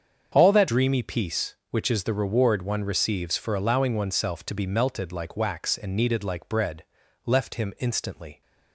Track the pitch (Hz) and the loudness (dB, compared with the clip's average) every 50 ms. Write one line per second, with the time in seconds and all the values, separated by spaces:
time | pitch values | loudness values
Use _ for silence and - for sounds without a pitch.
0 | _ _ _ _ _ _ - 135 165 196 202 208 196 151 117 123 131 135 135 127 | _ _ _ _ _ _ 6 8 8 8 8 6 4 4 4 2 2 2 2 0
1 | 117 - - 123 101 82 - - - - - _ _ _ - 113 - - 117 104 | -2 -2 -2 -2 -2 0 -2 -6 -6 -8 -10 _ _ _ -4 -2 0 0 -2 0
2 | - - 104 101 104 98 101 123 127 120 107 95 92 95 104 104 101 98 92 - | 0 -2 0 0 0 0 2 4 4 4 2 2 0 -2 -2 -2 -2 -2 -2 -2
3 | - - 107 92 87 85 - - - 113 104 98 98 110 120 131 135 131 117 107 | -2 0 -2 -2 -2 -4 -4 -6 -2 -2 -2 0 0 0 0 2 0 0 0 -2
4 | 101 98 - - - 95 87 - - - 104 98 98 92 98 110 123 131 - - | -2 -2 -2 -2 -2 -4 -6 -6 -8 -8 -4 -4 -2 0 0 0 0 0 -2 -4
5 | 95 85 90 85 85 82 - 104 107 104 87 78 - - - - - 95 95 104 | -6 -6 -6 -8 -8 -8 -4 -4 -4 -4 -4 -6 -6 -6 -6 -6 -4 -4 0 0
6 | 120 117 113 107 101 98 90 87 - _ 110 110 104 87 80 80 - _ _ _ | 2 2 0 -2 -2 -4 -6 -6 -6 _ -2 0 0 -2 -4 -10 -16 _ _ _
7 | _ _ _ _ _ 120 120 135 - - - - 110 101 - _ 127 120 113 - | _ _ _ _ _ 0 0 0 0 -2 -6 -4 -4 -4 -4 _ -4 -2 -2 -4
8 | - 101 87 - 82 78 78 _ _ _ _ _ _ _ | -6 -6 -10 -10 -14 -14 -16 _ _ _ _ _ _ _